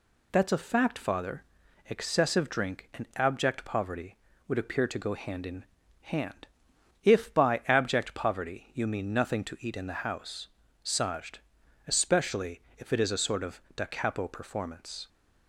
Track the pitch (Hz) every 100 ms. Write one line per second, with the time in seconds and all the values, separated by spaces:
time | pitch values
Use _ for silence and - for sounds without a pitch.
0 | _ _ _ 180 185 175 - 233 254 -
1 | - 92 90 135 _ _ _ _ - -
2 | - - 165 185 151 - 95 92 - -
3 | 117 - 135 135 135 - - 117 92 87
4 | 90 _ _ _ - 120 - - 123 113
5 | 107 98 - 92 90 92 - _ _ _
6 | - 160 104 - - _ _ _ _ _
7 | 196 214 - - 131 117 - 131 127 127
8 | - - 113 95 85 92 - - 113 107
9 | 98 110 120 113 98 - 120 104 92 87
10 | 120 90 - - - _ _ _ - -
11 | 107 85 - - _ _ _ _ - -
12 | - 180 - 101 90 85 _ - - 117
13 | 101 98 - 101 90 - _ - 101 -
14 | 113 - 90 - - 107 90 82 - -
15 | - _ _ _